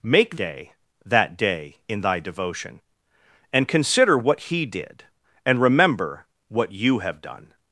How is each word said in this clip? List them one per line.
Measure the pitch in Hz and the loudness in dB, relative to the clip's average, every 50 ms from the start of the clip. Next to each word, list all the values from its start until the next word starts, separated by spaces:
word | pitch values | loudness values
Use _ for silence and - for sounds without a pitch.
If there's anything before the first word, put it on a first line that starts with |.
| - | 0
Make | 113 135 190 233 - - | 4 2 2 2 2 -4
day | 151 98 82 73 67 76 - _ _ _ _ _ _ _ | -8 -8 -8 -8 -12 -18 -20 _ _ _ _ _ _ _
that | 95 117 113 98 - 87 | 2 4 4 4 2 -2
day | 90 113 101 92 80 73 73 - _ _ | -2 -2 -2 -2 -4 -8 -14 -20 _ _
in | - 110 101 | -10 -8 -4
thy | 101 98 92 87 | -2 -2 -2 -2
devotion, | 80 95 85 98 92 90 82 - - - - - _ _ _ _ _ _ _ _ _ _ _ _ _ _ - | -6 -10 -8 -8 -8 -8 -8 -10 -14 -14 -18 -20 _ _ _ _ _ _ _ _ _ _ _ _ _ _ 0
and | 131 131 | 0 0
consider | - - 160 143 - - 247 262 208 156 | 2 0 0 0 2 4 4 4 4 4
what | 127 113 135 147 - | 2 2 0 0 0
he | - - 170 170 156 | -2 -6 -4 -4 -4
did, | 117 92 92 71 - - - - _ _ _ _ _ _ _ _ | -6 -8 -10 -10 -10 -16 -20 -20 _ _ _ _ _ _ _ _
and | 131 127 120 | 0 2 4
remember | 127 123 131 151 185 180 127 92 92 73 69 - - _ _ _ _ _ | 4 4 6 6 4 4 2 -2 -6 -8 -8 -14 -18 _ _ _ _ _
what | 107 117 113 - 101 | -2 -2 -2 -2 -4
you | 98 110 131 135 107 | -2 0 0 0 2
have | 95 92 80 78 | -2 -6 -8 -8
done. | - 71 64 50 - _ _ _ _ _ | -14 -16 -16 -16 -20 _ _ _ _ _